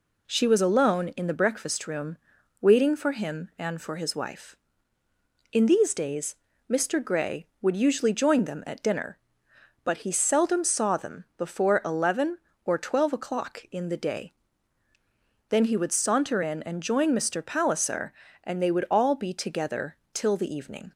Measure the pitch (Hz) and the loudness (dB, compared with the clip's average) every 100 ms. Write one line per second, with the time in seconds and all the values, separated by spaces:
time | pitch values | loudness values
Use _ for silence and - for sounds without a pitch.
0 | _ _ _ - 240 214 185 226 262 180 | _ _ _ 0 2 4 4 4 4 2
1 | 180 - 175 165 202 226 151 - - 151 | -4 -4 -4 0 0 0 -8 -8 -6 -8
2 | 151 165 _ _ _ _ 196 233 285 302 | -8 -12 _ _ _ _ 6 8 6 0
3 | 285 269 175 156 180 - 170 165 - 160 | -2 -2 -6 -6 -10 -8 -8 -8 -8 -6
4 | 156 151 120 - - _ _ _ _ _ | -6 -6 -8 -10 -20 _ _ _ _ _
5 | _ _ _ _ _ 226 226 392 427 - | _ _ _ _ _ 2 6 6 4 2
6 | 143 143 - - _ _ _ 262 - 320 | -4 -4 -6 -12 _ _ _ -2 0 -2
7 | 240 175 123 151 - _ 190 185 269 269 | 0 -2 0 -6 -12 _ 0 2 2 2
8 | 226 214 285 285 165 147 - - 220 175 | 0 2 4 4 2 -6 -12 -4 -2 -2
9 | - - _ _ _ _ _ _ - 170 | -4 -12 _ _ _ _ _ _ -6 -4
10 | 190 180 - 285 339 349 339 - 214 170 | -4 -2 2 2 2 0 0 0 0 0
11 | - - - _ 170 - 190 202 170 160 | -4 -14 -20 _ -8 0 2 2 0 0
12 | 170 202 302 349 _ _ - 170 - 269 | 0 2 -2 -4 _ _ -2 -2 0 0
13 | 302 269 - 254 - - - 180 180 165 | 0 -2 -6 -6 -6 -14 -10 -8 -6 -4
14 | 156 120 - _ _ _ _ _ _ _ | -4 -4 -10 _ _ _ _ _ _ _
15 | _ _ _ _ _ 220 226 214 175 - | _ _ _ _ _ 2 4 2 0 0
16 | - 233 285 214 160 156 - 170 165 240 | 0 0 2 0 -2 -4 -6 -6 -2 2
17 | 311 233 - 165 - 302 330 156 - - | 2 2 0 -6 -6 0 0 0 -2 -4
18 | - - - - - 180 180 175 - 202 | -8 -12 -20 -14 -8 0 2 0 2 2
19 | 262 277 185 180 190 165 156 120 147 - | 2 0 -4 -6 -6 -4 -4 -6 -8 -12
20 | _ - 220 196 190 151 - - 180 | _ -4 -2 0 -2 -6 -10 -14 -14